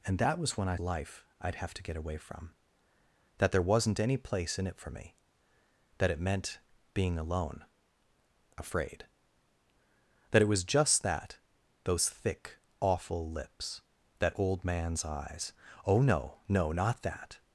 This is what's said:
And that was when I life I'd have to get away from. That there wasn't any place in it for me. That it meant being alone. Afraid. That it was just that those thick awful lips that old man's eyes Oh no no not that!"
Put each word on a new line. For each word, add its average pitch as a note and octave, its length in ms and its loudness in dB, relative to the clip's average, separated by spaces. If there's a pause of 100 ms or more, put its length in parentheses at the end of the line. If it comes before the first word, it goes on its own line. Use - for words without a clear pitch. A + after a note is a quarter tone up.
And F#2+ 140 0
that C#3+ 200 2
was D#3 180 -2
when G2 100 0
I F2+ 120 0
life F2 460 -6 (140)
I'd F2 160 -4
have - 200 -8
to - 80 -12
get D#2+ 140 -6
away D#2 200 -6
from. - 380 -14 (840)
That F#2+ 140 4
there F#2 100 4
wasn't G#2 380 4
any B2+ 160 2
place F#2 420 -4
in F#2+ 80 -2
it F2 120 -8
for - 120 -12
me. - 260 -14 (840)
That F2+ 120 4
it D2 80 -2
meant F#2+ 400 -2 (360)
being F2 240 0
alone. E2 460 -2 (960)
Afraid. - 480 -6 (1200)
That A2 120 8
it G#2 60 6
was G2 160 2
just - 380 2
that - 360 -4 (460)
those F2+ 240 2
thick - 500 -6 (220)
awful F2 500 -2
lips - 500 -10 (400)
that E2+ 180 2
old F#2+ 260 0
man's E2+ 400 0
eyes D2+ 480 -8 (320)
Oh G2+ 160 6
no F2+ 460 2
no F2 260 4
not F#2+ 300 0
that!" - 380 -8 (140)